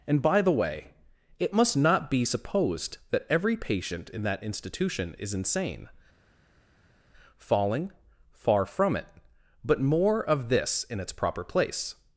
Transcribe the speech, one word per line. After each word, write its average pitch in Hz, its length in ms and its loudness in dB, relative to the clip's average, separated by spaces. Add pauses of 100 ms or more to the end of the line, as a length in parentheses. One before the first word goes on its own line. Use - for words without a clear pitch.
And 147 140 2
by 160 200 4
the 185 100 4
way, 80 420 -2 (460)
it 175 140 -2
must 233 220 4
not 156 340 4
be 127 160 2
supposed 120 760 -2 (140)
that - 180 0
every 190 260 2
patient 90 540 -4
in 107 140 -6
that 101 200 -2
institution 101 760 -4
is 101 140 -8
insane; 95 560 -4 (1500)
falling 107 560 0 (380)
far 101 340 2
from 190 320 0
it; - 100 -8 (560)
but 131 180 2
more 175 440 2
of 135 240 0
this - 360 0
in 107 140 -6
its 90 140 -8
proper 90 320 -4
place. - 500 -4 (220)